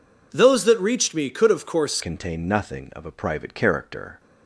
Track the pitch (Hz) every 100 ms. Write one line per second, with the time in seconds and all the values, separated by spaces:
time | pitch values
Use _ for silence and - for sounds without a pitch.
0 | _ _ _ 123 247 262 185 220 196 247
1 | - 160 135 - 220 170 - 170 147 -
2 | - 82 90 82 85 104 - 67 67 -
3 | 80 - 95 78 - - 113 78 - 55
4 | 50 - _ _